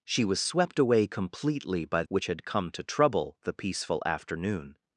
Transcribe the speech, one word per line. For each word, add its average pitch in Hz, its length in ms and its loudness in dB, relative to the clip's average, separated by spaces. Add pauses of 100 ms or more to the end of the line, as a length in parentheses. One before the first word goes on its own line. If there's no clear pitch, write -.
She - 200 0
was 95 140 2
swept 175 400 0
away 117 280 6
completely 95 760 -2
by 85 220 0
which - 180 0
had 82 180 -4
come 92 280 -2
to - 100 -10
trouble 101 600 0
the 87 100 -4
peaceful - 520 -4
afternoon. 82 720 -4 (180)